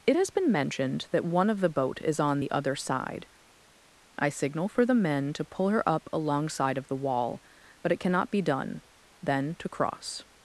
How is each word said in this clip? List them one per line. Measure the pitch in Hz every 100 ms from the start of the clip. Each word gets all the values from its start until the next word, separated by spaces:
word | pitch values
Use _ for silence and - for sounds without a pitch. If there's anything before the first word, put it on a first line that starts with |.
| -
It |
has | 302 381
been | 403 359
mentioned | 170 139 - 135 147 -
that | 160
one | 175 170 202
of | 202
the | 180
boat | - 131 -
is | - 151
on | 147 143
the | 143
other | 139 143 143
side. | - 131 - - - - - - - - - - - -
I | 147
signal | - 143 156 185
for | -
the | 240
men | 247 170 143 139
to | 151
pull | 156 - 190
her | 220 -
up | 160 -
alongside | 160 151 143 151 - 135 131
of | 131
the | 135
wall, | 135 123 120 - - - - -
but | -
it | 170
cannot | 185 180 -
be | 202
done; | 160 135 - - - - - -
then | - 139 143 170
to | 190
cross. | - 127 - - - - -